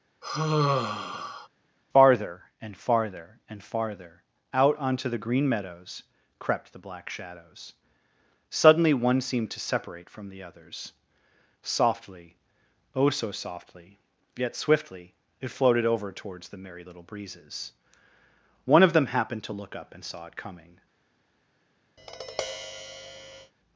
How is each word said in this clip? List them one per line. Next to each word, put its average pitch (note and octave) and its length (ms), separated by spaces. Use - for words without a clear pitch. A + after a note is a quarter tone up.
Farther G#2+ 520
and G#2 120
farther G2 680
and G#2 120
farther G2 600
out C#3 240
onto C3 320
the A#2 80
Green A#2+ 280
Meadows F#2+ 580
crept - 320
the F#2+ 80
black F2+ 300
shadows. F2+ 640
Suddenly D#3+ 440
one B2 260
seemed A#2 300
to - 100
separate F2 480
from G2+ 220
the F#2+ 120
others. E2+ 520
Softly, F#2+ 760
oh C#3 140
so A#2 200
softly, F2+ 680
yet B2 180
swiftly, F#2+ 560
it B2+ 80
floated A#2+ 340
over G#2 300
towards F2+ 340
the G2 100
Merry F2+ 280
Little F2 180
Breezes. F2+ 680
One D#3 180
of D#3+ 100
them C#3+ 140
happened A2+ 360
to A#2 100
look G2+ 220
up E2 200
and F#2 100
saw E2+ 220
it D#2+ 100
coming. F2 440